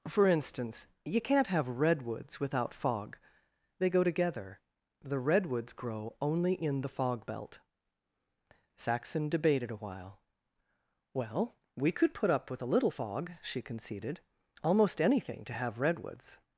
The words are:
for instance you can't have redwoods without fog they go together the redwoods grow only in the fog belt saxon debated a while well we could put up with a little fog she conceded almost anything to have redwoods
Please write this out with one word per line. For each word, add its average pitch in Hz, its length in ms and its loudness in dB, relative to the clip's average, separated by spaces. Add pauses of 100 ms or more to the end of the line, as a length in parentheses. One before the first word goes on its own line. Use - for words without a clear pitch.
for 196 200 6
instance 143 600 0 (180)
you 202 160 2
can't 277 260 2
have 127 320 0
redwoods 131 600 0
without 131 340 -2
fog 113 440 -2 (640)
they 185 100 2
go 180 140 4
together 160 560 -2 (420)
the 139 180 -2
redwoods 135 540 2
grow 110 480 -6
only 170 320 2
in 143 280 0
the 131 80 -4
fog 123 360 -2
belt 107 340 -8 (1160)
saxon 147 540 -2
debated 147 420 2
a 110 40 -4
while 98 460 -10 (920)
well 127 400 -2 (220)
we 139 160 2
could - 220 2
put 190 180 2
up - 180 0
with 131 120 -6
a 123 100 -2
little 220 200 4
fog 131 440 -4 (100)
she - 180 -6
conceded 113 600 -8 (420)
almost 196 380 4
anything 196 440 2
to 123 80 -8
have 117 260 -6
redwoods - 600 -4 (180)